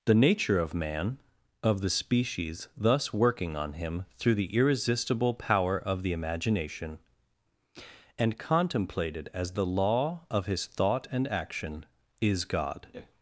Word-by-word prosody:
The 110 - +7
nature 135 - +5
of 85 -2 -1
man, 85 - -3 0.4
of 110 -4 +2
the 95 - 0
species 120 -7 0
thus 125 +6 +2
working 105 -7 +2
on 75 0 -4
him 85 +3 -6
through 115 -2 +3
the 100 0 -2
irresistible 120 -2 +2
power 95 -4 +2
of 95 -1 -3
the 95 -1 -1
imagination, 80 -1 -3 1.2
and 115 -1 +1
contemplated 115 - 0
as 90 0 -4
the 100 0 0
law 120 - +1
of 100 -3 0
his 95 -3 -2
thought 105 +7 0
and 130 +1 0
action 80 - -5 0.4
is 95 -4 +2
God. - - -5
100 Hz, 135 wpm, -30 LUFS, 85-120 Hz, 1.2 s, The